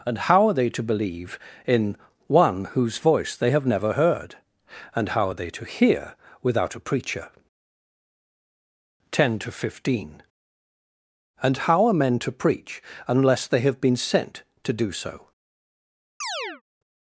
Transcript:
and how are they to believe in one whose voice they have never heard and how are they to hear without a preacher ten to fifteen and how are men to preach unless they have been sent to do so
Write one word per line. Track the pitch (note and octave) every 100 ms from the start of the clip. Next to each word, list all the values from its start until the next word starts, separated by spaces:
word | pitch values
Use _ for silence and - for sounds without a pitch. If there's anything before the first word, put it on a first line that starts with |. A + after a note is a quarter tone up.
and | - A2
how | - F#3 G#3+
are |
they | D3 A#2+
to | -
believe | A2+ G#2+ G#2 E2+ F2+ - - -
in | - A#2+ G#2 G#2 - _ _
one | D3 D#3 F#2
whose | F#2+ C3+ A#2 -
voice | D#3+ C3+ -
they | - B2
have | D3
never | C3 G2 G#2+
heard | G#2 E3+ A2+ D#2+ - _ _ _ - -
and | - G#2
how | A2+ G2
are |
they | F2+ E2+
to | -
hear | - - B3 - - - - -
without | B2+ A2 F2 -
a |
preacher | - C3+ - - D#2+ _ _ _ _ _ _ _ _ _ _ _ _ _ _ _ _ _ _
ten | - C#3 G#2+
to | A2+
fifteen | - A2 - - A#2+ D#2 D2+ _ _ _ _ _ _ _ _ _ _ _ _
and | C3 C3
how | - E3+ A#3
are |
men | F3+ C3+ A#2+
to | -
preach | - E3 - - - - - -
unless | B2+ C3+ B2 -
they | B2
have | C3+ C3
been | C3+ B2
sent | - F3+ - - _ _
to | -
do | A2+ A2
so | - - D2+ _ _ _ _ _ _ _ _ _ _ B5 E5+ A4 D4 _ _ _ _